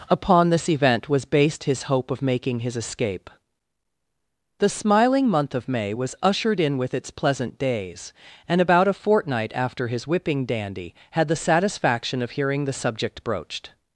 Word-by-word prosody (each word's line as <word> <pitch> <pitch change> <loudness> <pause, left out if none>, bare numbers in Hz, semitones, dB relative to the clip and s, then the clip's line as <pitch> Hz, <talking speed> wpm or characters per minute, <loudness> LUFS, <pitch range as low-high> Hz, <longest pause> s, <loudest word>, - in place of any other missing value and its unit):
Upon 175 -1 +5
this 170 -1 +1
event 135 - +3
was 140 -4 +1
based 150 0 +2
his 140 -5 -1
hope 130 -1 -1
of 135 - -4
making 125 -2 -1
his 125 0 -5
escape. 100 -6 -5 1.3
The 205 - +4
smiling 235 +7 +4
month 145 - 0
of 125 - -5
May 110 -6 -3
was 130 +3 -5
ushered 200 +2 +2
in 145 -4 +1
with 125 +1 -4
its 130 - -5
pleasant 135 -6 -2
days, 110 -10 -5 0.3
and 175 +2 +3
about 180 +1 +5
a 200 - +3
fortnight 145 - 0
after 125 0 -3
his 120 0 -5
whipping 160 -4 -1
Dandy 100 -8 -6 0.2
had 160 -1 +1
the 165 - +1
satisfaction 160 - +1
of 120 0 -5
hearing 140 0 -2
the 135 - -3
subject 120 -2 -4
broached. - - -6
140 Hz, 170 wpm, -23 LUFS, 120-170 Hz, 1.3 s, Upon